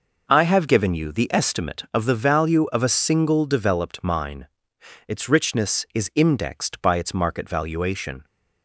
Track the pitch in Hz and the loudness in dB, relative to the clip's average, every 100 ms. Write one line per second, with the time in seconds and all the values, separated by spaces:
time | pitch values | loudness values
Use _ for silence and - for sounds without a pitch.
0 | _ _ - 143 170 196 151 120 95 85 | _ _ 2 4 6 2 4 4 4 -2
1 | 78 76 120 - - - 78 - - 113 | -4 -2 0 0 0 -4 -6 -8 -4 -2
2 | 113 117 135 151 160 160 151 120 123 - | 0 0 2 2 2 2 2 0 0 0
3 | - 160 156 156 147 135 104 87 85 - | 0 2 2 0 0 0 0 0 -2 -6
4 | 90 82 71 69 67 _ _ _ - - | -2 -2 -4 -10 -16 _ _ _ -20 -20
5 | - 104 - 151 - 123 104 - - 113 | -10 -10 0 2 2 -2 -2 -4 -6 -6
6 | 101 - 160 135 69 - - - 92 87 | -2 2 2 2 -4 -8 -10 -2 0 0
7 | 85 95 87 85 - 82 80 80 90 98 | -2 -2 -2 -4 -6 -6 -4 -4 -4 -4
8 | - 65 - _ _ _ | -8 -12 -18 _ _ _